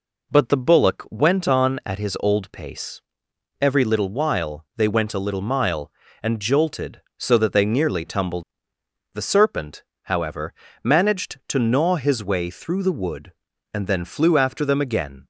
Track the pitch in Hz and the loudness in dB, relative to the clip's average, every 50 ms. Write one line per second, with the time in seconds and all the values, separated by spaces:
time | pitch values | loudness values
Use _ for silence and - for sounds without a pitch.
0 | _ _ _ _ _ _ - 147 139 _ 147 131 123 147 170 156 110 95 - - | _ _ _ _ _ _ 2 2 4 _ 0 0 4 4 4 6 6 4 2 0
1 | - - - 104 135 165 190 190 180 151 135 131 131 131 131 135 _ - 95 87 | -16 -14 -2 2 2 2 2 2 0 2 2 2 2 0 0 -4 _ -6 -6 -4
2 | 104 101 - - - 104 104 104 95 - - - 82 71 69 - - - - - | -4 -6 -4 -2 0 2 2 0 -2 -6 -14 -12 -12 -12 -10 -12 -14 -14 -14 -18
3 | _ _ _ _ _ _ _ _ _ _ _ _ 139 139 131 143 127 110 110 104 | _ _ _ _ _ _ _ _ _ _ _ _ 0 2 2 2 2 4 2 2
4 | 101 95 101 127 156 156 123 95 82 76 76 73 - _ _ - 110 107 101 113 | 0 -2 -2 -2 -2 0 0 -2 -2 -4 -6 -10 -14 _ _ 0 0 2 2 0
5 | 107 107 - 98 98 101 98 95 98 110 131 135 120 95 85 78 73 - _ _ | -2 0 -4 -2 -2 -2 -2 -2 -2 -2 -2 0 0 0 -2 -4 -6 -10 _ _
6 | _ - - _ - 113 117 107 101 107 131 147 160 156 - - 82 71 - - | _ -20 -18 _ -4 -4 -4 -2 -2 0 2 2 2 0 -2 -8 -8 -10 -10 -16
7 | _ _ _ _ - - 123 113 110 101 - 104 101 104 110 131 160 143 101 85 | _ _ _ _ 0 2 4 4 4 4 4 2 4 4 2 0 0 0 -2 -2
8 | 80 - - 101 95 90 85 90 82 _ _ _ _ _ _ _ _ _ _ _ | -4 -4 -2 -2 -2 -2 -4 -6 -8 _ _ _ _ _ _ _ _ _ _ _
9 | _ _ _ 104 - - - 202 214 214 - 92 76 76 - - _ _ _ _ | _ _ _ -10 -6 0 4 4 4 4 0 -6 -8 -8 -14 -18 _ _ _ _
10 | _ - 92 87 82 76 73 76 78 82 _ _ - - - _ _ 117 139 165 | _ -4 -2 -2 -2 -4 -6 -8 -8 -8 _ _ -20 -20 -20 _ _ 2 2 4
11 | 190 208 214 185 - - - _ _ - - 131 120 113 120 135 160 175 180 156 | 4 2 0 -2 -6 -12 -14 _ _ -4 -2 0 0 2 2 2 2 0 0 0
12 | 120 147 135 113 104 92 98 90 87 87 - - - - 180 190 190 185 165 117 | 0 0 -2 0 -2 -2 -2 -2 -2 -4 -8 -10 -6 -6 -4 -2 -2 -2 -2 -2
13 | 92 87 76 71 - 90 _ _ _ _ _ _ _ _ - 104 101 90 98 87 | -4 -4 -6 -6 -12 -18 _ _ _ _ _ _ _ _ -6 -6 -2 -2 -2 -2
14 | 87 - - - 151 170 165 143 131 131 - - 151 135 139 143 147 123 113 92 | -2 -6 -2 0 2 4 4 4 2 0 -2 -4 -2 0 0 0 0 -2 -2 -4
15 | 78 69 69 67 69 | -4 -6 -12 -18 -20